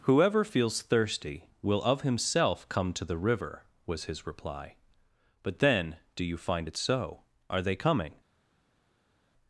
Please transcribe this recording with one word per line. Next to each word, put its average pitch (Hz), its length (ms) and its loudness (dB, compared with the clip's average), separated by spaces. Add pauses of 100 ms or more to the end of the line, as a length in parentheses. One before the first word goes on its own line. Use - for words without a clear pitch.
"Whoever 196 380 6
feels 120 380 0
thirsty 107 680 -2 (100)
will 101 220 2
of 139 180 2
himself 123 680 0
come 92 240 0
to - 120 -6
the 82 140 -4
river," 95 480 -4 (180)
was 82 200 -6
his - 200 -10
reply. 73 520 -10 (680)
"But 95 160 -6
then, 92 400 2 (160)
do - 80 -4
you 85 140 -2
find 85 320 -2
it 78 100 -10
so? 127 480 -4 (260)
Are 92 100 0
they 95 140 0
coming?" 104 400 0 (1300)